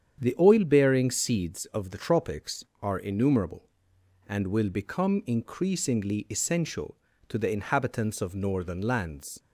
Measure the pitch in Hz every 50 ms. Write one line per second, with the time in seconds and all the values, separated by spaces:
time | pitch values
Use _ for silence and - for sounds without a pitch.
0 | _ _ _ - - 123 - - 170 196 220 233 196 143 147 143 139 135 135 131
1 | 127 127 - - - - 120 101 90 82 90 - - - - 107 98 95 - 101
2 | - - 170 165 - - 78 76 _ - - - - _ _ _ - 101 95 92
3 | 95 101 98 101 123 143 143 113 92 82 - 85 _ _ _ _ _ _ _ _
4 | _ _ _ _ _ - 101 101 98 92 98 113 107 101 90 107 101 - - -
5 | 185 196 196 202 - - 117 117 113 - - - 175 190 185 165 - - 123 110
6 | 98 101 104 104 101 _ 104 - - - 170 170 160 - - - - - - _
7 | _ _ _ _ _ _ - 107 107 95 107 104 101 - 147 139 - - - -
8 | 110 107 - - 107 90 92 98 98 98 95 92 87 85 87 87 98 117 127 117
9 | 92 82 73 69 - - - - _ _